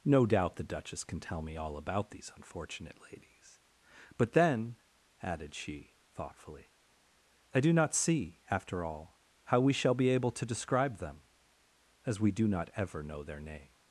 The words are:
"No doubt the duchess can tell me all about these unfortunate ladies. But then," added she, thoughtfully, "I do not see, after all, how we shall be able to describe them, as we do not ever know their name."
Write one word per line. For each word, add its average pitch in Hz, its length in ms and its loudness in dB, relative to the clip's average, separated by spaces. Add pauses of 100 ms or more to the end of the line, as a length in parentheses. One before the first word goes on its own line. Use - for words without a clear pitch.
"No 139 200 8
doubt 98 300 2
the - 80 -8
duchess - 400 -8
can 87 160 -8
tell 80 220 -6
me 80 160 -8
all 78 200 -6
about 90 340 -2
these - 240 -16
unfortunate - 640 -12
ladies. - 580 -20 (580)
But - 160 2
then," 120 440 2 (440)
added 80 320 -8
she, - 440 -12 (160)
thoughtfully, - 580 -14 (840)
"I 135 60 4
do 156 140 4
not 160 200 4
see, 123 560 0
after 92 360 -2
all, 80 340 -10 (260)
how 127 140 4
we 135 140 6
shall 131 200 2
be 127 160 4
able 123 220 2
to - 140 -6
describe 123 520 -2
them, 73 260 -12 (840)
as 107 140 -4
we 107 120 4
do 110 160 2
not 101 280 0
ever 85 280 -4
know 73 200 -8
their 73 180 -10
name." 73 300 -14 (180)